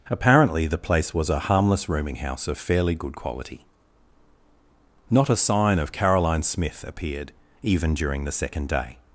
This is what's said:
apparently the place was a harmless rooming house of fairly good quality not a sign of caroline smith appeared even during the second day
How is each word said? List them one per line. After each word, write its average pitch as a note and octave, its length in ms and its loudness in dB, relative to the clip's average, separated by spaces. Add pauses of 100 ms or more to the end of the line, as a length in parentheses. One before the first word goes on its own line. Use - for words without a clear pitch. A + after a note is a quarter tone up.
apparently G#2+ 580 4
the D#2+ 100 0
place E2 360 0
was D#2+ 160 0
a D2+ 100 2
harmless G2 480 2
rooming D2+ 300 -2
house C2 300 -6
of D2 100 -4
fairly F2 380 0
good C#2 200 -8
quality - 500 -10 (1400)
not C3 200 4
a B2 60 4
sign G#2 420 2
of D2+ 140 -2
caroline E2+ 520 2
smith - 440 -6
appeared C#2+ 460 -10 (300)
even E2 320 2
during C#2+ 300 -2
the C#2+ 80 -6
second C#2+ 360 -6
day C2 320 -4 (140)